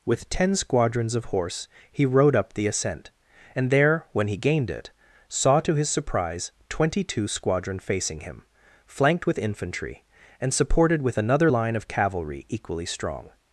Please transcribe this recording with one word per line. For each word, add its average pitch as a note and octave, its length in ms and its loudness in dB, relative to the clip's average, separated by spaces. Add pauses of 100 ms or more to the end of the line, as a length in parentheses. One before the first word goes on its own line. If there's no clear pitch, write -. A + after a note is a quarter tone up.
With - 240 -2
ten F#3+ 260 0
squadrons A#2 600 0
of A2+ 100 -4
horse F#2 420 -4 (240)
he C#3+ 140 0
rode C3+ 300 6
up G2+ 180 0
the G#2 140 -2
ascent, G2+ 440 -4 (420)
and B2+ 160 -2
there, D3 420 4
when G#2 160 0
he G#2 80 -4
gained C#3 340 0
it, B1 220 -10 (380)
saw C#3 320 2
to D#3+ 140 0
his D3 140 0
surprise F2 640 -4 (180)
twenty D#3+ 340 0
two G#2+ 240 -2
squadron F#2+ 520 -2
facing F2 420 -4
him, C#2+ 240 -14 (400)
flanked D3+ 400 0
with E3+ 140 0
infantry, F2+ 680 -6 (340)
and C3 140 -2
supported E3 480 4
with B2+ 160 0
another C#3 340 4
line A2+ 280 2
of G#2+ 120 -6
cavalry F2 600 -2
equally F2 380 -6
strong. D2 440 -8 (240)